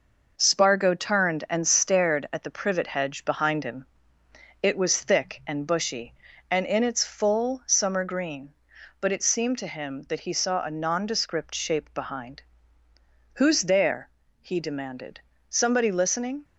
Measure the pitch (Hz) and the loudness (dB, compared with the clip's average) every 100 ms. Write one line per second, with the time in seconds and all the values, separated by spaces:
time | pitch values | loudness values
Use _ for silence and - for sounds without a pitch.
0 | _ _ _ - - - 196 196 190 175 | _ _ _ -2 0 4 6 6 4 2
1 | - 202 180 156 - 170 165 190 - 185 | 0 2 2 0 -2 -2 2 2 4 4
2 | 170 147 - 165 147 - 202 175 - 143 | 4 0 -2 -8 -8 -4 -2 0 -2 -2
3 | 139 143 - 143 156 156 131 123 - _ | -4 -2 -4 0 0 0 -4 -8 -16 _
4 | _ _ _ - - _ 196 190 180 - | _ _ _ -20 -20 _ 0 2 0 0
5 | - 180 131 - - 147 147 170 - 123 | 4 2 2 -12 -6 -6 0 -2 -2 -6
6 | 117 - - - _ 185 180 208 240 233 | -12 -18 -20 -20 _ 0 2 2 2 0
7 | - - 208 214 240 262 - - 196 190 | -4 0 2 2 0 -4 -2 0 2 0
8 | 185 185 175 139 143 _ _ - - _ | -2 -4 -4 -8 -12 _ _ -20 -20 _
9 | 196 196 - - 240 254 170 156 143 135 | -2 0 0 0 0 -2 -6 -6 -8 -8
10 | - 156 - 165 190 185 156 156 160 170 | -6 -6 -4 -4 -2 -2 -2 -4 -2 -2
11 | 208 220 - 160 - - - 156 - - | -2 -4 -2 -4 -4 -8 -2 -2 -2 -10
12 | 127 139 120 143 _ _ _ _ _ _ | -8 -10 -12 -18 _ _ _ _ _ _
13 | _ _ _ - 285 294 175 190 165 127 | _ _ _ 2 2 2 2 4 4 0
14 | - _ _ _ - 180 160 143 135 127 | -8 _ _ _ -4 -4 -2 -6 -6 -10
15 | - - _ _ _ - 240 247 233 180 | -14 -16 _ _ _ 0 2 4 2 2
16 | 180 - 247 285 294 | 0 0 -4 -6 -10